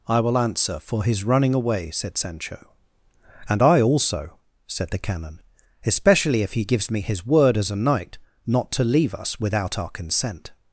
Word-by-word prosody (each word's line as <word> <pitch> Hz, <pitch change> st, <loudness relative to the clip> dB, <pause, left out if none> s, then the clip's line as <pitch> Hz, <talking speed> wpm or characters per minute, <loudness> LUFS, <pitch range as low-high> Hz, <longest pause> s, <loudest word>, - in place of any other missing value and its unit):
"I 115 Hz, +1 st, +2 dB
will 120 Hz, +2 st, +1 dB
answer 120 Hz, -3 st, 0 dB
for 110 Hz, -2 st, -5 dB
his 110 Hz, -3 st, -1 dB
running 130 Hz, +3 st, +3 dB
away," 115 Hz, -10 st, -2 dB
said -, -, -5 dB
Sancho. 85 Hz, -4 st, -6 dB, 0.8 s
"And 105 Hz, 0 st, 0 dB
I -, -, +7 dB
also," 130 Hz, +4 st, 0 dB, 0.3 s
said -, -, -6 dB
the -, -, -3 dB
canon, 80 Hz, -3 st, -8 dB, 0.4 s
"especially 160 Hz, -, +4 dB
if 95 Hz, -2 st, -4 dB
he 115 Hz, -3 st, -2 dB
gives 105 Hz, -2 st, -1 dB
me 110 Hz, -2 st, -3 dB
his 100 Hz, -1 st, -5 dB
word 135 Hz, -4 st, +5 dB
as 105 Hz, -1 st, -1 dB
a -, -, -5 dB
knight 120 Hz, +5 st, -1 dB, 0.3 s
not 125 Hz, +1 st, 0 dB
to 130 Hz, -, +1 dB
leave 145 Hz, +6 st, +2 dB
us -, -, -6 dB
without 105 Hz, -3 st, -2 dB
our -, -, -5 dB
consent." 80 Hz, -2 st, -4 dB
115 Hz, 180 wpm, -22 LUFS, 100-125 Hz, 0.8 s, I